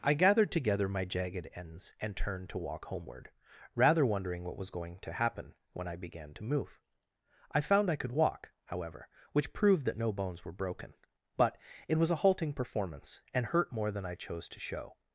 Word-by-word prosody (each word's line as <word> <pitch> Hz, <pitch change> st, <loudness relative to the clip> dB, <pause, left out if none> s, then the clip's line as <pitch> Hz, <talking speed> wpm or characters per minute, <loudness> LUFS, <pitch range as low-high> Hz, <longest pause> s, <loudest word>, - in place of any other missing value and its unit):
I 145 Hz, +1 st, +5 dB
gathered 200 Hz, +6 st, +7 dB
together 105 Hz, -, +2 dB
my 95 Hz, -1 st, -1 dB
jagged 90 Hz, -2 st, -3 dB
ends, 85 Hz, +1 st, -11 dB
and 105 Hz, -2 st, -5 dB
turned 95 Hz, -3 st, -4 dB
to -, -, -5 dB
walk -, -, -6 dB
homeward, -, -, -9 dB, 0.4 s
rather 160 Hz, -3 st, +7 dB
wondering 95 Hz, -5 st, -1 dB
what 90 Hz, -, -6 dB
was 95 Hz, -1 st, -7 dB
going 85 Hz, +1 st, -8 dB
to -, -, -8 dB
happen 115 Hz, 0 st, -2 dB, 0.2 s
when 90 Hz, 0 st, -6 dB
I 85 Hz, -, -5 dB
began 80 Hz, -4 st, -11 dB
to -, -, -11 dB
move. 140 Hz, +4 st, -2 dB, 0.7 s
I 150 Hz, -, +4 dB
found 200 Hz, +4 st, +5 dB
I 160 Hz, -, +2 dB
could 125 Hz, -4 st, -5 dB
walk, 155 Hz, +3 st, +1 dB
however, 85 Hz, -3 st, -7 dB, 0.2 s
which 150 Hz, +1 st, +1 dB
proved 195 Hz, -9 st, +5 dB
that -, -, 0 dB
no 115 Hz, -1 st, +1 dB
bones 95 Hz, -3 st, -5 dB
were -, -, -8 dB
broken; 95 Hz, 0 st, -6 dB, 0.4 s
but -, -, +4 dB, 0.3 s
it 160 Hz, -, +3 dB
was 165 Hz, +1 st, +4 dB
a 160 Hz, -, 0 dB
halting 185 Hz, -6 st, +4 dB
performance, 100 Hz, -, -5 dB
and 125 Hz, -2 st, +1 dB
hurt 170 Hz, -6 st, +2 dB
more 110 Hz, -2 st, -1 dB
than 100 Hz, -2 st, -5 dB
I 90 Hz, -1 st, -5 dB
chose 85 Hz, -1 st, -7 dB
to -, -, -10 dB
show. -, -, -6 dB
100 Hz, 200 wpm, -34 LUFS, 90-150 Hz, 0.7 s, gathered